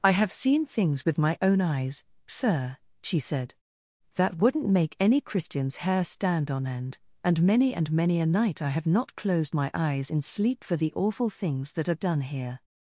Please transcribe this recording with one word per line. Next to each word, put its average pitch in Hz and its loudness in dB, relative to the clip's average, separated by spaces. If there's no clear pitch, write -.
"I 190 6
have 190 2
seen 285 2
things 156 0
with 156 2
my 151 2
own 190 4
eyes, 135 -2
sir," 135 -2
she - -2
said, 127 -4
"that 185 0
wouldn't 247 2
make 185 2
any 233 4
Christian's - -4
hair 185 0
stand 170 -2
on 135 -4
end, 127 -6
and 165 2
many 240 4
and 156 0
many 170 2
a 165 0
night 185 0
I 143 -2
have 156 -2
not 196 0
closed 170 -2
my 143 -2
eyes 139 -2
in 156 0
sleep 226 -2
for 170 -2
the 156 -2
awful 208 -2
things 139 -4
that 160 -2
are 170 0
done 165 -2
here." 131 -6